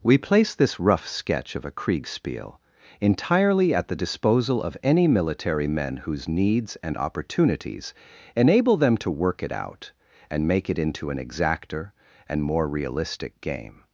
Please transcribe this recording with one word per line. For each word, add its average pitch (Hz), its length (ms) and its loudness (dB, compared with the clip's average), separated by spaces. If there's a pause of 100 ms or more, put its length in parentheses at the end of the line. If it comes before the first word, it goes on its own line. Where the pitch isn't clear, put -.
We 123 140 8
place 208 380 2
this - 240 2
rough 90 280 4
sketch - 480 -6
of 65 80 -6
a 73 80 -10
Kriegspiel 65 840 -6 (440)
entirely 180 720 2
at 87 140 0
the 92 80 -4
disposal 117 680 0
of 85 220 -6
any 165 240 4
military 80 600 2
men 71 300 -2
whose 76 300 -6
needs 101 560 0
and 80 140 -4
opportunities 76 960 -2 (420)
enable 208 400 6
them 127 220 4
to - 120 -4
work 85 320 -2
it 76 100 -6
out 50 400 -10 (380)
and 78 160 0
make 92 240 2
it 78 80 0
into 78 320 -2
an 69 80 -6
exacter 78 760 -4 (360)
and 76 160 -2
more 78 240 0
realistic 71 760 -6
game. 60 400 -10 (120)